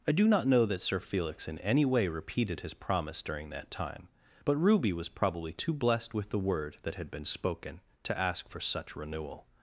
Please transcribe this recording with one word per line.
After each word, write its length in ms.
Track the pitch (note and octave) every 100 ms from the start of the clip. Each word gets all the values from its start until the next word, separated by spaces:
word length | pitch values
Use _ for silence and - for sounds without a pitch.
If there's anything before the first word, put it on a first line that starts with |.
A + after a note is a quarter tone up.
| -
I 40 |
do 160 | D3+ G#3+
not 200 | G#3 C3
know 180 | B2
that 160 | A2 F#2
Sir 180 | - F#2+
Felix 480 | - F#2+ E2 D2+ -
in 120 | D#2
any 260 | G2+ C3
way 220 | C#3 B2+ F#2
repeated 540 | D#2+ - - G#2+ E2
his 120 | E2+
promise 480 | - - F#2 D#2 D#2
during 280 | - D2+ D2+
that 200 | C#2+ -
time, 400 | - D#2 - - _ _ -
but 100 | -
Ruby 380 | C#3+ F3+ G#3+ A#2
was 160 | E2+ E2
probably 440 | - G2 E2+ E2
too 200 | - -
blessed 420 | D3+ A#2+ A#2 -
with 140 | A2 G2+
the 100 | G#2+
word 380 | F#2+ E2+ D2+ -
that 120 | E2+
had 160 | E2+ D2+
been 140 | D2
spoken 560 | D2+ - G2+ E2+ D2 D#2+ _ _
to 140 | - F#2+
ask 320 | F#2 F2 -
for 120 | E2
such 340 | - E2 -
renewal. 500 | - D2+ D#2+ D2+ C#2 _ _